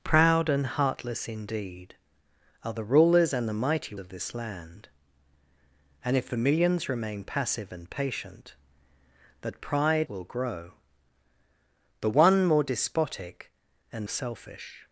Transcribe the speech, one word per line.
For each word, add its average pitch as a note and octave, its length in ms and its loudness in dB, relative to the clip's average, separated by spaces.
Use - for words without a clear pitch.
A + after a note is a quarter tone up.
Proud D#3+ 460 6
and C#3 180 2
heartless, C3 600 -2
indeed, G#2 640 -8
are A#2 100 -6
the A2 100 -4
rulers E3 500 6
and A#2+ 140 -2
the G#2+ 60 -2
mighty B2+ 440 -2
of F#2 120 -12
this F#2 240 -10
land; G2 560 -10
and B2+ 140 2
if - 120 -2
the A#2+ 80 -2
millions E3 520 2
remain G#2+ 340 -4
passive A#2 480 -4
and F2 180 -12
patient, - 680 -8
that A#2 200 -8
pride D#3 480 2
will F#2+ 160 -6
grow, F#2+ 480 -6
the A2 100 2
one F#3 340 6
more D3+ 180 4
despotic - 880 -4
and A2 180 -6
selfish. - 840 -10